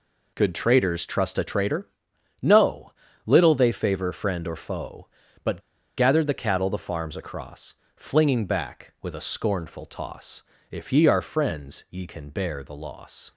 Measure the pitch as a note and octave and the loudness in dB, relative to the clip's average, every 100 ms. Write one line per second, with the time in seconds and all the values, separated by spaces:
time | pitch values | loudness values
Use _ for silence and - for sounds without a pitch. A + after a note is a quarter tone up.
0 | _ _ _ - G2+ F2 A#2 B2+ F#2+ E2+ | _ _ _ 0 0 2 4 4 4 -2
1 | - - F#2+ - F2 G#2 G2+ E3 - _ | -2 0 0 0 -2 0 0 -2 -6 _
2 | _ _ _ _ C#3 G#3 A#2 - - _ | _ _ _ _ 4 6 6 -2 -16 _
3 | _ _ - C#3+ E3+ C3+ B2 A2+ G#2+ F#2 | _ _ 4 6 6 6 4 2 0 0
4 | F#2 F2 G2+ F2 E2 E2 - F2+ D2 - | -2 -2 -2 -2 -4 -8 -6 -6 -6 -12
5 | - _ _ _ - F2+ _ _ _ - | -18 _ _ _ -4 -4 _ _ _ 2
6 | B2 D3+ D3 C3+ A2 F#2+ F#2+ G2+ - E2+ | 4 4 0 -2 0 0 0 -2 -4 -4
7 | D#2+ D#2+ - E2+ C2 - - - _ _ | -4 -8 -8 -10 -10 -14 -16 -18 _ _
8 | - D3 D3+ B2 F#2+ F#2 C2 - - _ | 0 2 4 2 0 -2 -4 -12 -20 _
9 | F2+ D#2 - - G#2+ F#2+ E2 - D2 - | -10 -6 -6 -2 -2 -2 -4 -12 -12 -10
10 | C#2 - - - _ _ _ F2 - C3+ | -10 -10 -14 -14 _ _ _ -12 0 4
11 | D#3+ F#2+ - D#3 C#3 D#2 C#2 - _ F#2 | 6 4 0 -2 -2 -4 -8 -14 _ -10
12 | F2 E2 D2 D2+ F#2 C#2+ C#2+ D2 D2+ - | -10 -10 -8 -4 -4 -6 -10 -10 -10 -12
13 | G2 - - | -14 -14 -14